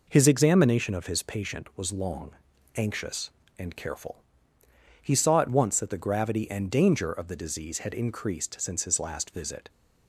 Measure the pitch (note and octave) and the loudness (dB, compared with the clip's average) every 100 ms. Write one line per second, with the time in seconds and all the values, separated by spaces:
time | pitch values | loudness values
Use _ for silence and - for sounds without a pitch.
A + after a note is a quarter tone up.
0 | _ D3+ C3+ C3+ D3+ F#3 C3 A#2 - F#2 | _ 6 8 6 6 8 6 4 0 -4
1 | F2+ E2+ - G#2+ G2 - - - F#2 G2 | -4 -6 -4 -8 -6 -10 -12 -8 -6 -4
2 | F#2+ E2 E2+ - _ _ _ - G#2+ - | -4 -6 -12 -18 _ _ _ -4 -2 -4
3 | - - - _ _ - F2+ - - - | -8 -10 -12 _ _ -10 -10 -8 -10 -8
4 | - - _ _ _ _ _ _ _ _ | -10 -14 _ _ _ _ _ _ _ _
5 | - C#3 - D#3+ - B2+ A2 - G2+ F#2 | 0 2 4 4 4 2 2 0 -4 -6
6 | G2+ G2+ A2 A2 - G2+ F#2+ B2+ G3 D#3 | -2 0 0 -2 -4 -4 0 4 4 4
7 | E2 - F2 E2 E2 - D#2+ D#2+ G#2 - | -2 -6 -8 -8 -8 -8 -8 -8 -8 -4
8 | A#2 A2 A2+ E2 - - - F2 - - | -6 -4 -6 -4 -8 -8 -6 -6 -2 -2
9 | D#2+ D#2 - F2 D2 - - _ _ _ | -2 -8 -8 -8 -10 -12 -16 _ _ _